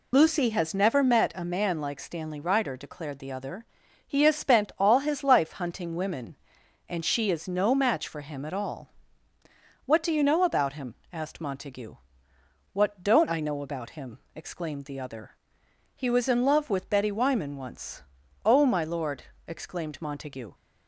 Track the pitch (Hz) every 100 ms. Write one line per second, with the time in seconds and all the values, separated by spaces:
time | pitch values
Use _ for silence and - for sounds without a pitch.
0 | _ 262 311 - 247 214 160 196 208 277
1 | 262 233 180 180 175 175 208 160 147 147
2 | - 170 156 151 160 208 180 131 139 -
3 | 156 139 135 131 131 190 - _ _ _
4 | _ 277 294 302 - 233 208 - 196 254
5 | 294 294 277 240 160 - 175 - 175 165
6 | 196 143 147 151 _ _ _ _ _ 170
7 | 160 - 214 165 - 180 202 269 262 175
8 | - 151 139 143 147 185 196 113 - -
9 | _ _ _ _ _ _ _ _ - 320
10 | 339 311 285 320 359 156 139 147 127 -
11 | _ 170 156 - 151 139 143 131 110 -
12 | _ _ _ _ _ _ _ 196 208 -
13 | 190 247 320 165 151 147 139 135 120 -
14 | 131 113 _ - - - 170 143 139 135
15 | 127 113 104 _ _ _ _ _ _ _
16 | 247 240 247 240 254 302 294 190 - 202
17 | 208 202 262 254 143 143 127 - - -
18 | - _ _ _ 214 269 285 190 160 170
19 | 156 139 - - - 165 - 175 156 143
20 | 156 143 147 135 110 - _ _